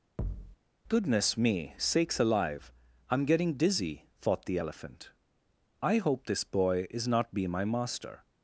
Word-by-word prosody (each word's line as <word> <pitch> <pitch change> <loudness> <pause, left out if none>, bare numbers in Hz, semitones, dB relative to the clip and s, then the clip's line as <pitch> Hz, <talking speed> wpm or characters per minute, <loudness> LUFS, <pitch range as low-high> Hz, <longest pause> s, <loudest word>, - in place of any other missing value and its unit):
"Goodness 130 - +3
me, 100 - +1
sakes 165 -4 +2
alive! 95 - +1 0.4
I'm 130 +3 +2
getting 165 +2 +3
dizzy," 145 - 0
thought - - 0
the - - -2
Elephant. - - -8 0.7
"I 215 - +3
hope 140 - 0
this 105 -3 0
boy 95 -1 +1
is 120 +1 -3
not 115 -2 +1
be 95 -2 -1
my 90 +3 -2
master!" 120 +2 -4
115 Hz, 135 wpm, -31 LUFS, 95-145 Hz, 0.7 s, Goodness